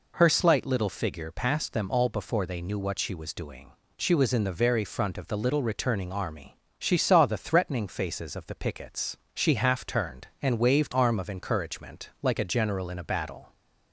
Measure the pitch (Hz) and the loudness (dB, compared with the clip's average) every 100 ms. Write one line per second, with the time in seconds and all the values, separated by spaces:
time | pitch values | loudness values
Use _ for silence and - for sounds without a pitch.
0 | _ - 170 - 175 139 - 127 104 - | _ 4 4 6 4 4 2 0 0 0
1 | 107 85 80 - 123 151 - - 98 127 | -2 -2 -6 -2 -2 -2 -2 -2 0 2
2 | 123 104 - 113 92 87 87 104 98 98 | 2 0 -2 -2 0 -4 -2 -2 -2 -4
3 | - 87 78 - 76 65 69 _ _ - | -4 -6 -6 -8 -8 -10 -18 _ _ -6
4 | - 165 127 123 98 82 120 120 101 - | 2 4 4 4 0 2 2 2 0 -2
5 | 101 90 85 104 120 147 120 - 131 104 | -2 -2 -4 -2 0 0 0 0 0 0
6 | 90 98 87 78 - _ _ _ - 175 | -2 -4 -4 -6 -16 _ _ _ 0 0
7 | - 175 131 104 - 165 185 131 101 - | 6 6 6 0 2 2 2 -4 -4 -4
8 | 92 - 80 92 - 98 117 - - - | -4 -4 -6 -8 -8 -4 -4 -4 -10 -8
9 | - - _ - - 117 127 127 - 120 | -8 -8 _ -2 0 2 2 0 -2 -2
10 | 85 64 - _ 139 117 123 143 147 131 | -2 -8 -18 _ -2 2 4 4 2 2
11 | 123 110 90 92 - 107 82 - - 85 | 2 2 -2 -6 -2 -2 -2 -8 -12 -14
12 | - _ 135 117 98 123 107 98 90 90 | -16 _ -2 0 0 0 0 0 -4 -6
13 | 85 90 78 - - _ _ _ _ | -4 -4 -4 -10 -16 _ _ _ _